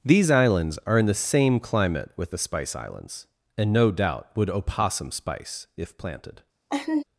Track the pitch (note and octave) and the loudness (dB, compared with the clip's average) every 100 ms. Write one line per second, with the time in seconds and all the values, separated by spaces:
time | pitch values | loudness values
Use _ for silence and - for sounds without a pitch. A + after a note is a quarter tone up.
0 | C3 G3 E3+ C3+ B2+ F#2 D#2+ D2+ - A2+ | 4 4 6 4 6 4 0 -4 0 2
1 | G#2+ G2+ - C#3+ C3+ A#2+ - A2 F#2+ D#2 | 4 0 0 2 4 2 0 0 2 0
2 | - - F2 F2+ - E2 C#2+ C#2 G#1+ G1+ | -6 -8 -8 -6 -6 -6 -6 -10 -10 -14
3 | G1+ - - _ _ - G#2 A2 A#2 F2 | -14 -18 -20 _ _ -2 2 4 4 2
4 | F#2+ B1 - - G2 G2 - - G#2 - | -2 -2 -8 -2 -2 0 -4 -2 -2 -2
5 | C2+ - - C#2 - - - - E2+ - | -8 -8 -8 -10 -10 -16 -14 -12 -12 -10
6 | F#2 C#2 - - _ _ _ C#4+ D#4+ D#4 | -12 -12 -16 -20 _ _ _ -6 -2 -4
7 | - | -4